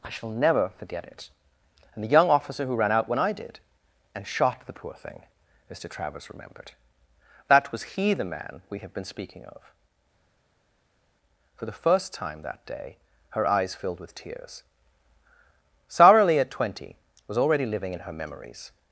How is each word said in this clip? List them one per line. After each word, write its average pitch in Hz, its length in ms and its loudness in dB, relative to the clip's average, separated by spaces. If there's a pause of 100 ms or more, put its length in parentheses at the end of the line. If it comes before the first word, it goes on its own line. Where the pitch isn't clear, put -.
"I - 60 -12
shall - 220 -10
never 117 380 2
forget 87 360 -10
it." - 260 -18 (640)
"And 107 80 -8
the 110 120 0
young 170 160 8
officer 139 360 2
who 127 100 -2
ran 107 160 2
out 113 180 2
when 120 100 0
I 190 140 0
did, - 260 -14 (560)
and 98 100 -10
shot - 400 0
the 110 60 -12
poor - 220 -12
thing?" - 320 -16 (420)
Mister 90 220 -12
Travers 73 400 -8
remembered. - 420 -18 (800)
"That 139 240 6
was - 240 -10
he 202 160 2
the 127 100 -2
man 85 460 -8
we 101 100 -8
have 92 140 -14
been 98 100 -8
speaking - 400 -12
of." - 300 -20 (1800)
For - 80 -10
the 107 160 -10
first 185 320 2
time 78 300 -10
that 69 240 -10
day - 320 -10 (320)
her 110 160 0
eyes 95 280 2
filled 90 260 -8
with 85 140 -16
tears. - 500 -14 (1200)
Sara 202 380 10
Lee, 160 140 4
at 131 100 0
twenty, 95 480 -6 (280)
was 107 120 -2
already 143 260 2
living 101 300 -4
in 85 60 -8
her 87 120 -10
memories. 76 600 -12 (200)